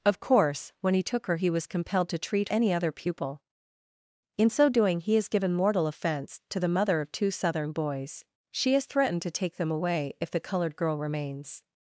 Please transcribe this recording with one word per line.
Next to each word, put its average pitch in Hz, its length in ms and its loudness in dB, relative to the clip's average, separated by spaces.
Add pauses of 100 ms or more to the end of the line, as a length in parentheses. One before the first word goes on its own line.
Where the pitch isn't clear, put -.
Of 208 160 2
course, 165 520 2 (100)
when 190 120 2
he 185 100 4
took - 240 -4
her 170 100 2
he 180 120 0
was 165 180 0
compelled 175 420 0
to 165 80 -4
treat 202 340 -2
any 220 220 2
other 170 180 0
pupil. 147 500 -6 (960)
In 220 120 6
so 294 200 6
doing 208 320 4
he 208 140 0
has 214 140 2
given 185 260 0
mortal 185 320 2
offense 151 540 -4 (100)
to 185 100 -4
the 175 80 0
mother 175 320 2
of 147 120 -6
two 196 180 -2
Southern 160 420 -2
boys. 143 520 -6 (280)
She 262 220 0
has 277 120 0
threatened 214 360 0
to 175 80 -4
take - 260 -6
them 160 160 -2
away 160 480 -2
if - 100 -4
the 170 100 -2
colored 170 360 -4
girl 156 220 -2
remains." 147 640 -6 (260)